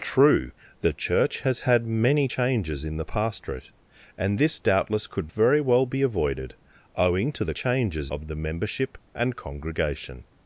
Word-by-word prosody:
True, 130 - +4 0.3
the - - +2
church - - 0
has 130 -1 +1
had 120 -2 +3
many 120 +6 +3
changes 115 - -1
in 80 0 -4
the 80 - -3
pastorate, 105 - -4 0.4
and 100 +2 0
this 155 +1 +2
doubtless 105 +2 +1
could 80 +1 -6
very 110 - +4
well 130 -2 +4
be 135 +2 -3
avoided, 70 - -1 0.4
owing 90 +10 +2
to - - -2
the - - -3
changes 105 - -1
of 75 +1 -6
the 80 - -6
membership 85 - -3 0.2
and 120 +1 -1
congregation. 70 -4 -5
110 Hz, 155 wpm, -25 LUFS, 80-130 Hz, 0.4 s, True